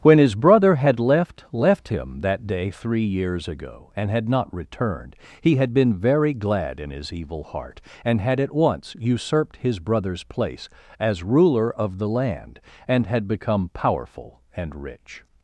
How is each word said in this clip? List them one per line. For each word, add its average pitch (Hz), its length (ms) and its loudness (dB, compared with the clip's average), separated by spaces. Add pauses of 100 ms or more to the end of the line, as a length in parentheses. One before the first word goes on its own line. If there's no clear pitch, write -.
When 156 160 10
his 139 160 6
brother 185 420 6
had 131 240 2
left 139 520 0
left 156 380 0
him 65 320 -6
that 98 260 -2
day 95 240 -2
three 113 340 -2
years 92 420 -2
ago, 71 480 -12
and 101 140 -4
had 113 180 -2
not 123 240 -2
returned, 87 640 -6 (260)
he 160 160 4
had 123 180 0
been 123 240 4
very 147 340 2
glad 98 460 -2
in 73 100 -8
his 69 240 -10
evil 80 300 -8
heart - 380 -12 (220)
and 117 160 0
had 127 200 -2
at 135 140 -2
once 143 440 0
usurped 123 600 -2
his 123 200 -2
brother's 92 460 -4
place - 460 -8 (300)
as 107 220 -2
ruler 120 500 2
of 95 280 -4
the 104 100 -2
land, 117 500 -4 (280)
and 127 180 2
had 107 220 -2
become 101 460 -2
powerful - 680 -6 (160)
and 80 180 -8
rich. - 500 -16 (200)